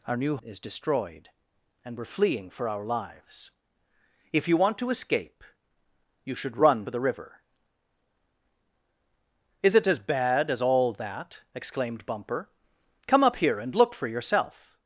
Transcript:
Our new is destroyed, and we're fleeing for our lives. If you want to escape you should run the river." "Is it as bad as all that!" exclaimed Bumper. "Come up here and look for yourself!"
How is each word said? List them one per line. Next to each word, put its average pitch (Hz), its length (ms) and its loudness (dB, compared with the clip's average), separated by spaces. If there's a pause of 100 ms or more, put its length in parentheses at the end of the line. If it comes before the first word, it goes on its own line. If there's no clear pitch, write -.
Our 123 100 -4
new 143 260 -4
is 107 160 -12
destroyed, 101 680 -4 (540)
and 120 140 -12
we're 117 80 -8
fleeing 120 460 0
for 120 180 -4
our 104 160 -4
lives. 101 680 -6 (800)
If 151 160 0
you 170 100 4
want 202 220 2
to 247 120 -4
escape - 520 -2 (840)
you 131 80 -6
should 117 220 -6
run 120 320 4
the 120 100 -6
river." 120 440 -4 (2250)
"Is 196 140 6
it 220 120 6
as 165 120 2
bad 131 500 0
as 127 140 -2
all 127 300 2
that!" 107 480 -10 (120)
exclaimed 120 540 -6
Bumper. 117 420 -6 (580)
"Come 277 160 6
up 247 140 4
here 123 220 2
and 123 160 -8
look 233 180 4
for - 140 -6
yourself!" - 680 -2 (100)